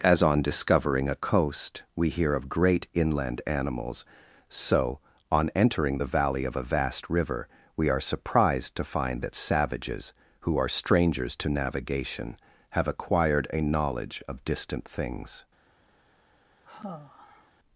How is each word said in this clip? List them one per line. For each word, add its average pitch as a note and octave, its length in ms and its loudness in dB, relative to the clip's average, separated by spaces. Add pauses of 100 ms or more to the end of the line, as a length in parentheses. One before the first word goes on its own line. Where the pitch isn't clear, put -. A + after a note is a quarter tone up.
As F2+ 200 6
on D2+ 180 6
discovering C#2+ 680 2
a C#2 80 -2
coast, - 680 -2 (120)
we E2 140 2
hear D2+ 240 0
of C2+ 160 -4
great F2+ 420 2
inland C#2+ 540 0
animals, C2 580 -4 (460)
so, C2 500 0 (320)
on D#2+ 220 2
entering D#2 460 2
the C2+ 100 -2
valley C2+ 380 0
of B1+ 100 -6
a C2+ 80 -2
vast C2+ 460 -2
river, C#2+ 400 -2 (260)
we D#2 140 2
are C2+ 100 2
surprised D2 800 0
to D2+ 80 -4
find B1+ 380 -4
that - 120 -8
savages, B1 760 -2 (280)
who D#2+ 160 0
are C2 120 0
strangers D#2 680 2
to - 140 -4
navigation, C2+ 880 -4 (340)
have D#2+ 160 0
acquired D2+ 680 2
a D#2+ 80 0
knowledge D2 680 -2
of C2 160 -10
distant - 420 -4
things. A#1+ 580 -8 (2250)